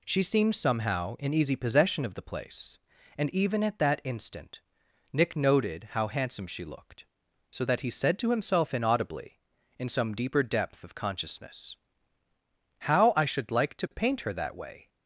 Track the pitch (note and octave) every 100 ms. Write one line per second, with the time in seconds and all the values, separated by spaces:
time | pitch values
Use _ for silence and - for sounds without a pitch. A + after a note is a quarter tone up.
0 | - F#3+ F#3 G#3+ A3 G#3+ C3+ A#2 A2 F2+
1 | F2+ A#2 C#3 D#3 C#3 C3 A#2+ B2 F#3 -
2 | A#2+ - - D#2+ - - - - _ _
3 | - - D3 F#3 G3 G#3 G#3+ G#3 C#3+ D3
4 | C3 A#2 - D#2+ D2 - _ _ _ _
5 | _ C3+ E3+ D#3 C#3 C#3 G#2+ D#2+ G#2+ A2+
6 | A2 C3 C3 - F#2 - D#2+ - _ -
7 | - _ _ _ _ - B2+ B2 B2+ -
8 | C#3 F#3+ A#3 A#3 - F3+ D#3 B2 A2+ A#2+
9 | G#2+ D2 - _ _ _ _ - B2+ -
10 | A2+ G#2 B2+ C#3+ B2+ A2+ F#2 - F2 -
11 | G#2 F#2+ - - - - - - _ _
12 | _ _ _ _ _ _ _ _ - D#3+
13 | A3+ D#3 D3 - A2 A2+ C#3+ - - -
14 | A#3 C4+ - F2 D2+ F2 D2+ - _ _